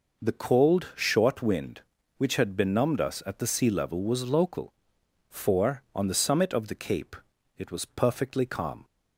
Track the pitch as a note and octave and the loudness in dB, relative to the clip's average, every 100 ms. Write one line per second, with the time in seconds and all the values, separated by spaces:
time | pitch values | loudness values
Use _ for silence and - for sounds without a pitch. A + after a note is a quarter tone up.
0 | _ _ A2 - - B2 D3 F3+ - - | _ _ -2 -2 2 6 6 4 -2 -6
1 | - - A#2 - A#2 F2 C2 A#1 _ _ | 0 4 2 2 -2 -2 -4 -14 _ _
2 | _ _ C3 - G#2+ F#2+ F#2+ G2+ D3 B2+ | _ _ -2 0 0 0 2 2 2 0
3 | C#2+ - - - A#2+ - B2 F2+ C2+ F2 | -2 -4 -10 -6 -4 0 2 2 -2 -4
4 | G#2 B2 B2 D3+ F3+ - - _ _ _ | -2 -2 0 0 0 -4 -12 _ _ _
5 | _ _ _ - - F#2 A2 C#3 _ - | _ _ _ -4 0 2 2 -2 _ -4
6 | G2 F2+ - D3 F#3 A#2+ G#2+ F#2+ - F2+ | -2 0 0 2 2 -2 -4 -10 -4 -4
7 | - - _ _ _ - - E2+ - - | -4 -20 _ _ _ -14 -10 -10 -10 0
8 | B2 - C3 C3 B2 - D#2 - - _ | 0 0 -6 -4 -4 -4 -6 -8 -18 _
9 | _ | _